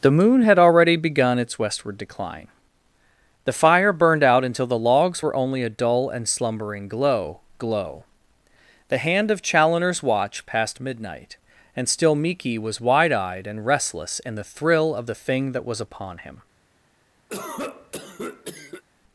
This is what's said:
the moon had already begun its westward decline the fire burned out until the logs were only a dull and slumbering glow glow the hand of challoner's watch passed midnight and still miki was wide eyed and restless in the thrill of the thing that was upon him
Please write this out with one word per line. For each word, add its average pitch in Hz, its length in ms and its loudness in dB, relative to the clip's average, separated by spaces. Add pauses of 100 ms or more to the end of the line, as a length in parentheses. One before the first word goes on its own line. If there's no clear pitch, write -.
the 139 100 6
moon 214 300 6
had 214 180 6
already 170 380 8
begun 139 420 2
its 120 220 -4
westward 104 380 -6
decline 90 500 -12 (960)
the 131 80 0
fire 180 400 4
burned 160 320 2
out 127 220 4
until 123 220 -4
the 123 100 0
logs 139 460 2
were 151 140 -2
only 131 280 -2
a 113 80 -4
dull 123 380 -2
and 117 180 -8
slumbering 104 600 -6
glow 107 520 -2 (180)
glow 95 480 -6 (840)
the 135 100 0
hand 190 320 0
of 196 100 -2
challoner's 170 600 0
watch 104 420 -2
passed - 340 -4
midnight 110 580 -12 (380)
and 127 140 -4
still 160 240 2
miki 147 460 -2
was 107 200 -8
wide 139 320 2
eyed 95 360 -4
and 107 180 -10
restless - 580 -4
in 113 120 -10
the 104 80 -8
thrill 160 500 0
of 117 140 -8
the 117 100 -6
thing 131 380 -4
that 123 120 -6
was 113 140 -6
upon 95 380 -12
him - 240 -20 (2750)